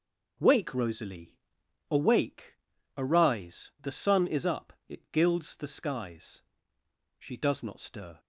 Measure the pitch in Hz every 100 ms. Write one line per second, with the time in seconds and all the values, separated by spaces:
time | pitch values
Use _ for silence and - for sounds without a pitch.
0 | _ _ _ _ 165 254 170 127 117 110
1 | 104 90 82 _ _ _ _ _ _ 147
2 | 156 233 113 - - _ _ _ _ -
3 | 131 170 160 113 87 - - _ 139 -
4 | - 196 180 147 165 143 - - _ -
5 | _ 156 175 170 - - 139 - 147 131
6 | 92 82 - - _ _ _ _ _ _
7 | _ _ - 123 143 135 107 - - 107
8 | 90 82